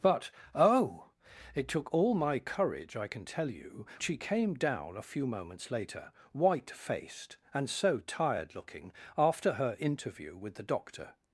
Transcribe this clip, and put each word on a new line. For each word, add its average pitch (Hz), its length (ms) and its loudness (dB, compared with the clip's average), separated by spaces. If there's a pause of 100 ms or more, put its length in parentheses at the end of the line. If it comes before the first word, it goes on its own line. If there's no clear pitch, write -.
But, 185 300 2 (240)
oh! 175 540 6 (440)
it 131 140 -2
took - 260 -2
all 202 200 6
my 147 260 2
courage, 92 560 -2
I 104 120 -4
can 101 180 -8
tell 156 240 -2
you, 107 360 -10 (140)
she 165 160 -2
came 208 380 0
down 98 420 0
a 107 60 -8
few 139 240 -4
moments 90 440 -6
later, 107 420 -6 (200)
white 175 380 2
faced, - 680 -8 (160)
and 139 160 0
so 175 300 2
tired 113 560 -2
looking, 90 380 -12 (240)
after 160 380 4
her 120 240 0
interview 110 580 -4
with 101 180 -10
the - 80 -12
doctor. - 520 -6 (180)